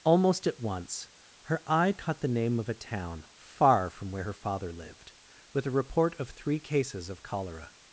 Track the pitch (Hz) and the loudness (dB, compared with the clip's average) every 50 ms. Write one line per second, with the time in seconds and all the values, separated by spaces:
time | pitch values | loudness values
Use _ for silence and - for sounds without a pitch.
0 | _ 156 165 180 185 185 175 - - 175 - - 120 107 95 90 87 - - - | _ 6 6 6 6 4 4 2 0 -4 -4 -2 -4 -4 -4 -4 -6 -8 -10 -12
1 | - - - - - - - - - - 160 160 - - 156 160 175 196 196 - | -12 -14 -20 -20 -20 -20 -20 -20 -4 -4 -4 -4 0 0 2 4 4 2 0 -2
2 | - 165 156 - - 135 120 117 113 117 120 117 107 120 113 - - - 117 98 | -4 -4 -4 -2 0 0 2 2 2 2 0 0 0 -2 -6 -6 -6 -6 -6 -6
3 | 90 85 85 78 76 - - - - - - - 151 139 123 101 92 90 - - | -4 -6 -8 -10 -12 -18 -20 -20 -20 -20 0 4 6 6 6 6 2 -2 -6 -8
4 | 104 95 95 98 90 104 101 - - 107 98 95 98 87 85 82 78 - - - | -8 -8 -6 -6 -6 -6 -8 -6 -4 -4 -4 -2 -4 -8 -8 -10 -14 -14 -16 -20
5 | - - - - - - - - - - - 139 127 143 127 135 127 - - 170 | -20 -20 -20 -20 -20 -20 -20 -20 -20 -6 -6 -4 -2 0 0 0 -2 0 2 2
6 | 160 165 - - 135 - - - - 147 147 156 - - 147 143 131 - - 95 | 2 2 0 -6 -10 -10 -10 -8 -4 -2 -2 -2 -4 0 0 0 0 0 -6 -10
7 | 85 92 95 - - - - 98 95 90 82 80 76 - - - - - | -10 -10 -12 -12 -10 -8 -6 -6 -6 -6 -10 -12 -14 -16 -20 -20 -20 -20